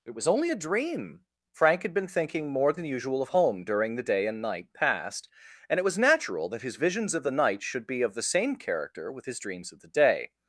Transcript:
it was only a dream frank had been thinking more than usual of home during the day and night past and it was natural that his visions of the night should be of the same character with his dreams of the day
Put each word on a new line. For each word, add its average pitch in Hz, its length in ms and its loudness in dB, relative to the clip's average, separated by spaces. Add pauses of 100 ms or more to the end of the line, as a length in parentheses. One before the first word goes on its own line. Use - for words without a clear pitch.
it 117 120 -14
was 110 120 -2
only 285 240 2
a 311 60 -2
dream 185 640 -4 (300)
frank 165 300 4
had 180 120 -4
been 190 140 0
thinking 156 420 -2
more 139 220 4
than 165 140 -6
usual 131 360 -2
of 127 80 -4
home 117 360 2
during 107 300 0
the 123 80 -6
day 101 240 2
and 110 140 -6
night 92 320 -6
past 101 540 -2 (420)
and 160 80 4
it 180 60 0
was 185 140 0
natural 220 520 2
that 110 120 -6
his 123 160 -8
visions 180 360 0
of 156 100 -4
the 135 80 0
night 123 300 2
should 120 240 -6
be 127 160 -4
of 107 120 0
the 113 80 -8
same 240 340 0
character 82 560 -6
with 127 140 -14
his 123 140 -8
dreams 92 320 -10
of - 80 -20
the 85 100 -20
day 110 420 4 (160)